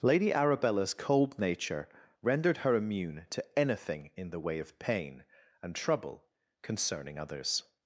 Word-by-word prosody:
Lady 205 +4 +6
Arabella's 125 -9 +3
cold 140 0 +3
nature 85 -6 -1 0.3
rendered 155 +8 +3
her 130 -3 +3
immune 95 -8 -2
to - - -4
anything 100 - 0
in 90 -1 -9
the 85 -1 -7
way 80 0 -3
of 80 0 -9
pain 80 - -3 0.4
and 85 -1 -9
trouble - - -1 0.4
concerning 75 +1 -2
others. 75 -1 -1
95 Hz, 135 wpm, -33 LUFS, -, 0.4 s, Lady